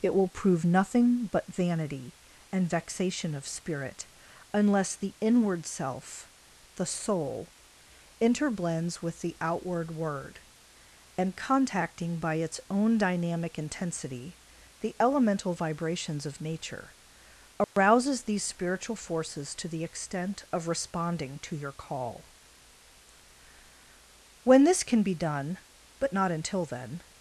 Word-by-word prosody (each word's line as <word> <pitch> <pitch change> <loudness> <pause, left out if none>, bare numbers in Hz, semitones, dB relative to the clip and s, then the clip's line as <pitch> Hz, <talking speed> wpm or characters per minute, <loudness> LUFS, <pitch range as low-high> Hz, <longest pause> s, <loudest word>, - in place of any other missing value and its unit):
It - - +2
will 190 -1 +5
prove 180 -2 +2
nothing 230 +6 +4
but 185 - -1
vanity 160 -8 -2 0.4
and 185 -3 +1
vexation 175 0 -2
of 135 -2 -8
spirit 140 -6 -6 0.5
unless 200 -2 +4
the 195 -1 -6
inward 215 -7 +4
self, - - -7 0.5
the - - -2
soul, - - -2 0.7
interblends 185 - +1
with 170 -1 -6
the 170 -2 -4
outward 170 0 -2
Word, 155 -4 -6 0.8
and 185 0 0
contacting 180 -10 0
by 160 -1 -1
its 160 0 -3
own 215 +3 +4
dynamic 170 -4 0
intensity 155 -2 -6 0.4
the 220 - -4
elemental 220 -7 +4
vibrations 160 -2 -3
of 150 0 -8
Nature 160 0 -8 0.6
arouses 230 +6 +5
these 210 -4 -1
spiritual 190 +5 -3
forces 160 -5 -5
to - - -6
the 165 -1 -6
extent 185 +3 -6
of 165 -1 -2
responding 170 -4 -3
to 175 - -7
your 145 -2 -7
call. 140 - -8 2.2
When 260 +2 +11
this 360 +5 +7
can 235 -4 +4
be 195 -2 0
done, 160 0 -3 0.4
but 275 0 0
not 190 -1 +3
until 170 +3 -2
then 125 +5 -9
175 Hz, 120 wpm, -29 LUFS, 160-200 Hz, 2.2 s, When